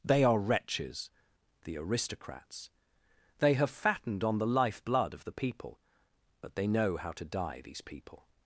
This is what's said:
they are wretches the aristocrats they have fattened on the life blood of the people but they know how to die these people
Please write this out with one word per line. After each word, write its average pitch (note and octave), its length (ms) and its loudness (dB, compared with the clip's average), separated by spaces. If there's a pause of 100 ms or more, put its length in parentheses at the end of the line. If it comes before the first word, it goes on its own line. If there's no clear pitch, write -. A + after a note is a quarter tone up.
they C#3 200 6
are A#2 160 6
wretches - 680 -2 (540)
the D#2+ 140 -8
aristocrats - 920 -6 (720)
they D3 140 6
have C3+ 160 2
fattened A#2 540 -2
on A2 140 2
the A2 100 2
life A#2+ 360 2
blood A#2 300 0
of D#2+ 100 -16
the G#2 80 -8
people - 480 -8 (640)
but - 140 -14
they G2 120 0
know G#2 300 2
how E2+ 160 -6
to - 120 -10
die D#2 380 -6
these - 180 -14
people - 460 -16 (180)